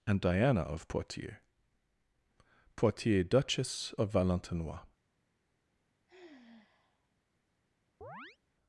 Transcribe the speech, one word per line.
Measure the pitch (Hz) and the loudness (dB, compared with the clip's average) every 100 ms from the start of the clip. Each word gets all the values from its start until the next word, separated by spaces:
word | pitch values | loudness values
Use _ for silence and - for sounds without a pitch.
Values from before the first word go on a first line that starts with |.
| - | 0
and | 98 | 0
Diana | 92 92 131 110 | 2 4 4 2
of | 71 78 - | 0 -6 -4
Poitiers | - - - - - _ _ _ _ _ _ _ _ _ _ _ _ _ - | -6 -6 -10 -12 -16 _ _ _ _ _ _ _ _ _ _ _ _ _ 2
Poitiers, | 113 - 120 98 90 | 2 2 4 4 6
Duchess | 123 - - 127 - - - | 2 2 -4 -4 -6 -10 -4
of | 104 | 0
Valentinois. | 101 92 90 - 87 78 82 - _ _ _ _ _ _ _ _ _ _ _ _ 370 349 269 233 233 208 _ _ _ _ _ _ _ _ _ _ _ _ _ 494 831 1077 _ _ _ | 2 4 0 -2 -6 -6 -10 -16 _ _ _ _ _ _ _ _ _ _ _ _ -20 -20 -20 -20 -20 _ _ _ _ _ _ _ _ _ _ _ _ _ _ -14 -14 -14 _ _ _